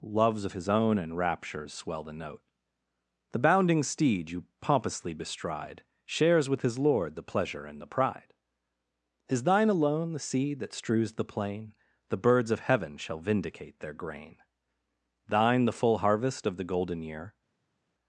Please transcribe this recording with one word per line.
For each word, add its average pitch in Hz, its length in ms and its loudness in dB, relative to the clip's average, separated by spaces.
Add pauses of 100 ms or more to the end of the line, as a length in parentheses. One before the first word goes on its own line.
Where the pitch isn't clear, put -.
Loves 107 420 2
of 95 80 -4
his 90 140 -6
own 110 300 4
and 82 200 -4
raptures 82 560 -4
swell 80 300 -8
the 78 100 -12
note. 76 280 -12 (920)
The - 60 -2
bounding 165 440 4
steed 92 480 2
you 87 140 -6 (140)
pompously 98 540 -2
bestride, 76 720 -8 (220)
Shares 160 440 2
with 135 120 0
his 123 180 -2
lord 110 360 2
the 80 80 -10
pleasure 82 420 -4
and 73 140 -12
the 76 80 -14
pride. - 460 -2 (960)
Is 123 140 0
thine 202 260 4
alone 160 420 0
the 156 80 -6
seed 139 400 -2
that 104 140 -8
strews 110 400 0
the - 100 -4
plain? 104 500 -6 (360)
The 110 80 -2
birds 117 340 4
of 107 100 0
heaven 85 360 0
shall 80 220 -8
vindicate 82 600 -4
their 78 140 -10
grain. 76 440 -12 (920)
Thine 113 340 4
the 113 100 2
full 113 260 4
harvest 107 460 2
of 95 120 -2
the 92 80 -4
golden 90 360 -2
year? 80 340 -10 (720)